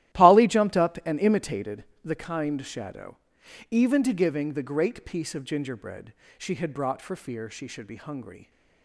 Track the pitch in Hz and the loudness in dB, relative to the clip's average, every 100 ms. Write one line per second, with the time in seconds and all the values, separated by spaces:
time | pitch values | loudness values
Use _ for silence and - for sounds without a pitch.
0 | _ - 180 202 233 220 208 190 170 - | _ 8 10 10 8 4 2 2 0 0
1 | - 151 202 208 - 107 101 104 - _ | -6 0 2 2 -2 -8 -6 -10 -14 _
2 | 156 151 - 165 151 143 135 - 98 - | -8 -8 -6 -6 -4 -6 -8 -10 -10 -12
3 | 95 - _ _ - - - 233 240 285 | -16 -20 _ _ -20 -20 -2 2 4 2
4 | 254 185 175 143 147 147 131 143 185 - | 2 2 0 0 -4 -6 -4 -2 -2 -4
5 | - 180 156 151 127 147 135 117 101 95 | -10 -8 -8 -10 -6 -6 -6 -10 -12 -14
6 | 95 _ _ _ - 185 165 135 131 135 | -18 _ _ _ -8 -6 -6 -4 -4 -6
7 | - 175 - 117 110 - 127 - 107 113 | -10 -12 -8 -10 -10 -12 -14 -14 -14 -16
8 | 151 143 95 90 - _ _ _ | -12 -12 -14 -18 -20 _ _ _